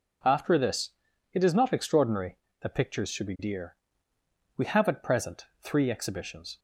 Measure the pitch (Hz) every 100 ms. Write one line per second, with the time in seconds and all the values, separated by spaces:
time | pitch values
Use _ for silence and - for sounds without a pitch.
0 | _ _ 156 143 - 165 120 - - _
1 | _ _ _ 185 180 175 254 170 - 156
2 | 123 104 90 - _ _ - - 131 -
3 | 101 - 101 92 104 98 85 _ _ _
4 | _ _ _ _ _ - 127 214 208 131
5 | - 123 - - - _ - 147 131 110
6 | - 92 - 80 80 -